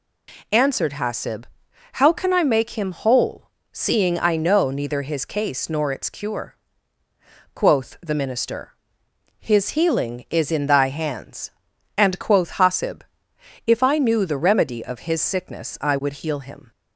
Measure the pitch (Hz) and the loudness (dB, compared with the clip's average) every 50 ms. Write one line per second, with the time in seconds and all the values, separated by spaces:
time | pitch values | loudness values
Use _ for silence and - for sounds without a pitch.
0 | _ _ _ _ _ - - - - _ - 226 262 285 - - 175 143 139 139 | _ _ _ _ _ -20 -20 -20 -8 _ 2 2 2 2 2 0 -2 -2 -2 -2
1 | 143 120 120 - - 123 110 107 120 - - _ _ _ _ _ - - - - | -4 -4 -4 -4 -6 -6 -6 -6 -8 -14 -20 _ _ _ _ _ -20 -16 -2 4
2 | 262 311 339 - - 370 370 359 330 277 226 220 220 - - 226 202 190 170 - | 4 4 4 4 0 2 2 2 2 4 2 2 0 0 -4 -4 -4 -4 -4 0
3 | - 214 247 254 170 85 64 - _ _ _ _ _ _ _ - - - 233 220 | 2 4 4 6 4 2 -2 -10 _ _ _ _ _ _ _ -8 -4 0 2 2
4 | 190 180 175 - - 175 165 160 156 170 202 202 156 131 135 143 143 143 151 143 | 2 2 0 0 0 0 0 0 2 2 2 2 2 0 -2 -4 -4 -2 -4 -4
5 | 139 135 143 135 - - - 208 220 185 127 - - - 160 151 151 143 135 - | -4 -4 -6 -6 -6 -6 -6 -4 -4 -4 -6 -6 -6 -4 -2 -2 -2 -2 -4 -6
6 | - - - - 202 214 214 156 98 131 _ _ _ _ _ _ _ _ _ _ | -8 -12 -8 -8 -8 -6 -6 -6 -8 -10 _ _ _ _ _ _ _ _ _ _
7 | _ _ _ _ _ _ - - _ _ _ - 208 185 151 135 131 - - - | _ _ _ _ _ _ -20 -20 _ _ _ 2 4 4 4 4 0 -8 -16 -14
8 | - 156 151 151 139 131 123 - - - 120 82 - - _ _ _ _ _ _ | -6 -4 -2 -2 -2 -4 -4 -8 -6 -6 -8 -8 -10 -12 _ _ _ _ _ _
9 | _ _ _ _ _ _ _ _ - - 214 202 190 - - 302 330 359 269 175 | _ _ _ _ _ _ _ _ -2 2 2 2 2 0 0 0 2 2 2 0
10 | 127 117 120 123 - _ 143 165 151 - 165 147 143 139 143 143 135 135 135 156 | -2 -2 -6 -10 -8 _ 0 0 0 0 0 -2 2 4 4 4 4 2 -2 -4
11 | 160 151 127 101 - - - - - - _ _ _ _ _ _ _ _ _ - | -4 -4 -4 -6 -10 -14 -16 -16 -16 -16 _ _ _ _ _ _ _ _ _ 2
12 | 208 190 180 - - - 214 190 175 - - - 185 185 - - - 104 87 78 | 2 2 2 -4 0 2 2 2 2 -2 0 2 2 2 2 -2 -6 -6 -8 -12
13 | - _ _ _ _ _ _ _ _ - - - _ - 226 - 254 262 294 311 | -18 _ _ _ _ _ _ _ _ -20 -20 -8 _ 0 2 4 4 2 2 2
14 | 277 233 226 220 196 147 147 135 151 180 214 226 170 135 123 117 - - 127 - | 2 2 2 2 0 0 -2 2 2 4 4 4 2 0 -2 -8 -6 -8 -10 -8
15 | - 160 165 160 - - - 185 - - 117 82 - - - - - 147 143 139 | -4 -4 -2 -2 -2 -2 -4 -4 -4 -6 -12 -10 -10 -12 -10 -4 -2 -2 -2 0
16 | 135 143 139 - - 156 147 143 127 120 - - - - _ _ _ _ _ | -2 -4 -6 -4 -4 -4 -4 -4 -6 -12 -16 -16 -18 -20 _ _ _ _ _